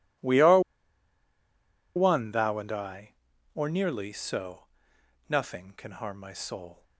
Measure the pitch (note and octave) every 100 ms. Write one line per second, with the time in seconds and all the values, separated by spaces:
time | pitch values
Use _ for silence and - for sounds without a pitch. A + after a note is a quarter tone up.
0 | _ _ C3 C3 D#3 F#3 F3+ _ _ _
1 | _ _ _ _ _ _ _ _ _ F3+
2 | F#3 D#3 A2 A2+ A2 G#2+ G#2 G#2+ G2 F#2+
3 | G#2+ _ _ _ _ - D3+ F3 F#3+ A2+
4 | G2+ G#2 - A2+ F#2 F2+ _ _ _ _
5 | _ _ _ D3 C3 F2+ F#2+ - A2+ F#2
6 | A2 G2 G2 F#2+ - G#2 F2 - _